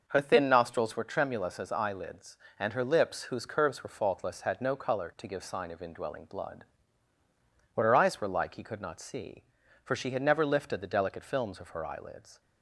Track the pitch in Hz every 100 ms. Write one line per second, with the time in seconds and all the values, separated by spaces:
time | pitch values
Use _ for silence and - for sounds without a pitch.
0 | _ 143 143 156 139 127 120 - 110 -
1 | 110 - 139 117 90 - 95 - 104 98
2 | 80 80 - - - _ 101 120 127 160
3 | 123 - - 123 - - 151 - - -
4 | 104 90 92 - 110 95 131 139 - 107
5 | 85 - 92 95 - 98 87 82 87 82
6 | 80 76 82 95 - - - _ _ _
7 | _ _ _ _ _ _ _ - 113 131
8 | 185 - 101 90 78 - - 104 92 80
9 | - 131 95 - _ _ _ _ - 127
10 | 127 127 143 151 147 143 - 101 95 104
11 | 95 - - 135 110 90 98 85 78 -
12 | - - - - _ _